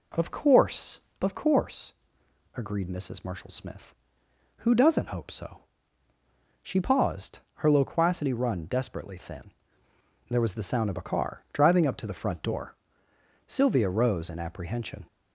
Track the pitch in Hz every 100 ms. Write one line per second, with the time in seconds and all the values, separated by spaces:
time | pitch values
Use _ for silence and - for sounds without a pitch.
0 | _ - 170 - 294 247 104 - - -
1 | _ _ 196 - 302 294 - - - _
2 | _ _ _ _ _ - 107 104 92 92
3 | - 101 95 92 - - 90 92 - _
4 | _ _ _ _ _ _ 233 233 294 -
5 | - 180 - - - - _ _ _ _
6 | _ _ _ _ _ _ - 185 - 269
7 | 107 85 - - _ - 151 147 135 -
8 | 170 175 143 120 123 95 82 127 131 -
9 | - 95 - 73 - _ _ _ _ _
10 | _ _ _ 120 113 104 101 123 107 90
11 | - 85 - - _ - 151 180 151 -
12 | 104 98 107 87 - 80 - _ _ _
13 | _ _ _ _ - - 269 147 98 95
14 | 120 90 80 82 82 - 85 85 113 -
15 | 82 _ _